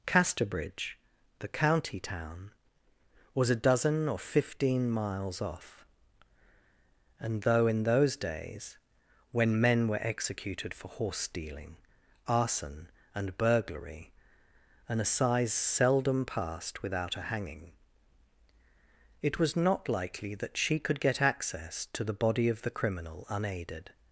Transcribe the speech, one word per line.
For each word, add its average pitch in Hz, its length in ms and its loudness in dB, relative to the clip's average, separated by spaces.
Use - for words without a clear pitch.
Casterbridge, - 920 0
the 104 80 -8
county 151 520 0
town, 87 520 -10
was 127 160 2
a 123 60 4
dozen 147 540 2
or 104 100 -2
fifteen 127 680 2
miles 98 520 -2
off; - 440 -8
and 113 240 -4
though 117 240 6
in 110 160 2
those 123 340 4
days, 85 600 -8
when 113 300 4
men 117 260 6
were 107 200 0
executed 98 680 -6
for - 160 -12
horse 101 300 -4
stealing, 76 580 -8
arson, 85 640 0
and 98 220 -4
burglary, 82 760 0
an 113 120 0
assize 123 540 2
seldom 131 720 2
passed 82 580 -6
without 92 340 -4
a 90 60 -10
hanging, 82 500 -8
it 147 180 0
was 160 180 2
not 175 320 2
likely 101 460 -2
that - 220 -6
she - 220 0
could 151 220 0
get 131 200 2
access - 680 -2
to - 180 -6
the 104 100 -2
body 113 340 4
of 113 140 0
the 120 80 -4
criminal 85 580 -4
unaided. 92 600 -6